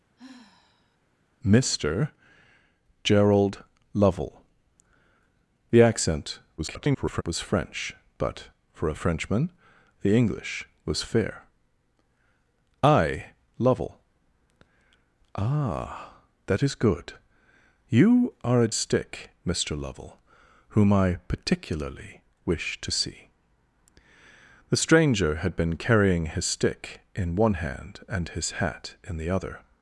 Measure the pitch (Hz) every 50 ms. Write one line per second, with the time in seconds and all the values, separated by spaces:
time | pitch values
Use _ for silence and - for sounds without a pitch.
0 | _ _ _ _ 240 262 254 247 226 _ _ _ _ _ _ _ _ _ _ _
1 | _ _ _ _ _ _ _ _ - 98 101 123 135 - - - - 76 78 101
2 | 151 - _ _ _ _ _ _ _ _ _ _ _ _ _ _ _ _ _ _
3 | _ - 104 101 104 104 101 101 101 98 101 - - _ _ _ _ _ - 104
4 | 101 98 90 87 69 - - - _ _ _ _ _ _ _ _ _ _ _ _
5 | _ _ _ _ _ _ _ _ _ _ _ _ _ _ - 117 117 117 110 -
6 | - 92 80 76 - - - - _ _ _ - 82 - - - - 151 135 -
7 | - 76 - - - 85 85 - - - - 92 - - - - - - - _
8 | _ _ _ _ - 60 - - - - _ _ _ _ _ - - 78 76 -
9 | - 92 82 80 - - 95 113 156 180 _ _ _ _ _ _ _ _ _ _
10 | - 101 104 120 123 98 - - - - - - - _ _ _ _ 82 80 -
11 | - - - 117 98 - - - - _ _ _ _ _ _ _ _ _ _ _
12 | _ _ _ _ _ _ _ _ _ _ _ _ _ _ _ _ - 143 151 117
13 | 85 71 67 - - - _ _ _ _ _ - 117 127 123 - 76 - - _
14 | _ _ _ _ _ _ _ _ _ _ _ _ - _ _ _ _ _ _ _
15 | _ _ _ _ _ _ _ - 101 123 147 151 143 117 76 65 58 - - -
16 | - - - _ _ _ _ _ _ - 95 101 - - - _ - 110 85 -
17 | - - - - _ _ _ _ _ _ _ _ _ _ _ _ _ _ 110 113
18 | 175 226 247 247 240 - _ _ - 120 127 123 117 110 - - - _ - 95
19 | - _ - - - - _ _ _ 90 85 - - - 80 73 69 67 65 -
20 | 67 - - _ _ _ _ _ _ _ _ _ _ _ - 110 104 101 101 98
21 | 95 92 87 - _ _ - - _ - 180 175 - - 90 76 71 67 65 -
22 | - - - - _ _ _ _ _ - 85 - - - - _ - - - -
23 | - - - - - _ _ _ _ _ _ _ _ _ _ _ _ _ _ _
24 | _ _ _ _ - - - _ - _ - _ _ _ 135 - - - 160 160
25 | 160 147 123 98 90 76 76 80 90 92 - - 82 85 82 78 - - 117 107
26 | 101 98 90 85 82 78 - 92 - - - - - 104 - _ - - - -
27 | _ _ _ - 92 85 85 95 113 113 95 - 82 67 64 62 - - - -
28 | - - - 92 85 - - 82 - - - - 98 78 58 - - - - _
29 | - - 85 80 80 85 95 92 80 - - - _ _ _ _